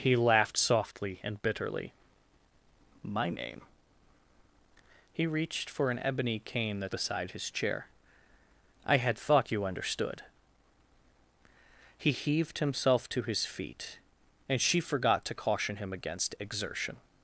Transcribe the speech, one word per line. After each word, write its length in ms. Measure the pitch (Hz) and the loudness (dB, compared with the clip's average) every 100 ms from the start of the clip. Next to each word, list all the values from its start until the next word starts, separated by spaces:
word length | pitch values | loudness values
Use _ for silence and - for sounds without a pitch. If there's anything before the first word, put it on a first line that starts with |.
he 140 | 131 | 6
laughed 420 | 123 120 110 104 - | 6 8 6 6 0
softly 600 | - 117 101 - 101 92 | 4 4 2 -6 -6 -6
and 180 | 107 104 | -8 -2
bitterly. 500 | 110 - 101 101 92 _ _ _ _ _ _ _ _ _ _ - | -2 0 -2 -4 -6 _ _ _ _ _ _ _ _ _ _ -14
"My 260 | - 104 156 | -6 -4 -2
name?" 320 | - 60 - - _ _ _ _ _ _ _ _ _ _ - _ - _ | -4 -8 -12 -18 _ _ _ _ _ _ _ _ _ _ -20 _ -20 _
He 140 | - 165 | -2 0
reached 420 | 156 160 - - | 0 -2 -4 -6
for 220 | - 135 | 0 0
an 80 | 120 | 2
ebony 400 | 135 131 123 110 | -2 0 0 -2
cane 400 | - 120 110 101 | -4 -2 -2 -2
that 160 | 95 | -2
beside 400 | - - 98 90 | -4 -2 -2 -4
his 180 | 92 - | -6 -8
chair. 380 | - 107 98 - _ _ - _ - _ _ _ _ | -2 -2 -2 -8 _ _ -20 _ -20 _ _ _ _
"I 120 | - 139 | 2 2
had 200 | 120 113 | 2 -2
thought 340 | - 147 - | 4 4 4
you 140 | 107 | -2
understood." 560 | 98 90 - - 113 - - _ _ _ _ _ _ _ _ _ _ _ - - - - - _ | -2 -4 -6 -2 -2 -4 -14 _ _ _ _ _ _ _ _ _ _ _ -20 -20 -20 -20 -20 _
He 140 | 151 | 0
heaved 480 | 127 - 156 160 - | 0 0 0 0 -2
himself 500 | 147 135 135 127 - | -2 2 4 4 2
to 140 | 127 | -4
his 240 | 113 104 - | -2 -4 -4
feet, 520 | - 69 - - - _ _ _ _ - | -6 -8 -10 -14 -16 _ _ _ _ -2
and 140 | 131 | 0
she 180 | - 175 | 2 2
forgot 460 | - 139 117 101 | 0 2 4 2
to 80 | - | 0
caution 440 | - - 104 - 101 | -4 0 0 -2 -4
him 160 | 98 | -6
against 420 | 92 78 87 - - | -6 -6 -4 -6 -6
exertion. 640 | 104 104 92 - - - _ _ | -8 -6 -6 -4 -6 -8 _ _